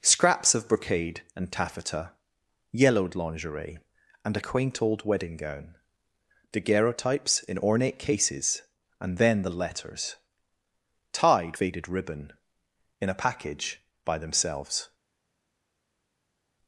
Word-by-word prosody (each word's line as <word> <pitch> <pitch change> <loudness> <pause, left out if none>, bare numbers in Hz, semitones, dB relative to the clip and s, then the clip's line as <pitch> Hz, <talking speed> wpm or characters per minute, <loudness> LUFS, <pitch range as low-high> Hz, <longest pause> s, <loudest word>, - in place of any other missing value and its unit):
Scraps - - +8
of - - -3
brocade 85 0 -1
and 90 - -7
taffeta, - - -5 0.6
yellowed 110 -8 +4
lingerie, 80 -3 -7 0.5
and 105 +1 -2
a 105 - -2
quaint 130 +3 -2
old 110 -1 0
wedding 95 -5 -1
gown, 75 +1 -10 0.8
daguerreotypes 120 +5 +2
in - - -4
ornate 115 +6 +2
cases, 100 - +1 0.4
and 90 -1 -5
then 115 -2 +5
the 95 - -3
letters, 90 +1 -5 1.0
tied 85 -2 +4
faded 90 -1 -4
ribbon, 85 -5 -7 0.7
in 100 - -2
a 95 - -3
package 75 -13 -3 0.2
by 80 - -1
themselves. 80 0 0
95 Hz, 105 wpm, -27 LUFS, 80-110 Hz, 1.0 s, Scraps